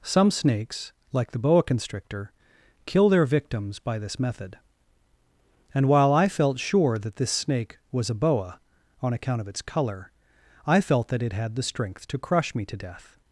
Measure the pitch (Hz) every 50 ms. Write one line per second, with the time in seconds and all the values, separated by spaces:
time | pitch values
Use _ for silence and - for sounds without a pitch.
0 | - - - 190 196 208 - - - 147 117 104 110 _ - - - - _ _
1 | _ _ - 127 117 - - 123 110 147 165 175 156 - 131 113 - - - 101
2 | _ _ - 101 101 - _ _ _ _ _ _ _ _ _ _ _ - - 185
3 | 202 208 190 180 160 123 147 147 - _ - 110 101 101 101 - _ 123 113 110
4 | 104 98 - - 127 123 - - 101 92 - _ _ _ _ _ _ _ _ _
5 | _ _ _ _ _ _ _ _ _ _ _ _ _ _ - 139 135 135 147 143
6 | 139 139 143 156 185 196 - - 151 139 135 123 - - - 202 165 131 113 110
7 | 101 113 - - 131 113 - - - - 139 123 110 _ - _ _ _ - 127
8 | 113 - 117 101 147 165 147 107 92 87 - _ _ _ _ _ _ _ _ _
9 | - 127 120 117 - 135 127 117 104 101 98 - - - - 160 139 113 98 95
10 | 92 - _ _ _ _ _ _ _ _ _ _ _ 147 160 196 196 - 151 123
11 | 113 - 127 117 120 117 92 110 113 110 110 127 123 - - - 117 98 92 -
12 | - - - 131 - - 180 170 156 - - 123 101 - - 98 98 90 87 -
13 | - - _ _ _ _